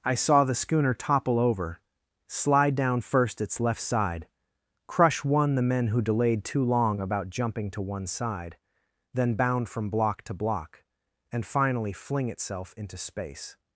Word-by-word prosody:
I 130 0 +1
saw 140 +3 +6
the 130 -2 -1
schooner 135 -1 +2
topple 130 -3 +1
over, 95 -9 0 0.5
slide 145 0 +4
down 130 -2 +1
first 125 -2 +1
its 105 +2 -3
left 115 -1 0
side, 90 -8 -1 0.6
crush 165 -5 +4
one 145 0 +3
the 130 - +2
men 125 -1 +1
who 115 +3 +1
delayed 110 0 +1
too 140 +4 -1
long 120 -4 +2
about 95 -1 -3
jumping 110 0 -4
to 105 +1 -7
one 100 -1 -6
side, 90 -4 -5 0.6
then 125 -2 +1
bound 125 0 +1
from 105 -2 -5
block 110 -2 0
to - - -9
block, 105 -4 -5 0.5
and 120 -1 -4
finally 125 -7 0
fling 135 +6 -4
itself 95 -4 -7
into 105 -4 -11
space. 70 -5 -9
115 Hz, 160 wpm, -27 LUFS, 105-130 Hz, 0.6 s, saw